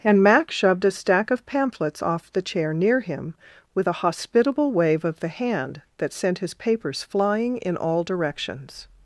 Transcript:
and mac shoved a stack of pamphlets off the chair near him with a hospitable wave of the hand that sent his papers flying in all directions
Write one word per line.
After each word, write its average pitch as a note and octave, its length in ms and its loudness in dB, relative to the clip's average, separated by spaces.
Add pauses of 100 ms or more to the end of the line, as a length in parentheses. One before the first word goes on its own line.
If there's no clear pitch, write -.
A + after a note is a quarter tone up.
and G#3 200 6
mac A#3+ 280 6
shoved F#3 340 2
a G3 60 4
stack G3 400 0
of B3+ 140 -2
pamphlets B3+ 560 -2
off - 320 -4
the F#3+ 80 -2
chair D#3+ 320 -4
near G#3+ 280 0
him D3+ 340 -8 (380)
with F#3+ 140 0
a F3+ 60 2
hospitable B3+ 760 0
wave E3 340 2
of E3 140 -2
the E3+ 80 -6
hand D#3+ 540 -4 (180)
that D3+ 120 -4
sent F#3 280 -2
his F3+ 140 -6
papers A3+ 500 -4
flying G#3+ 540 -2
in F3+ 200 -4
all E3 260 0
directions D3 840 -6 (180)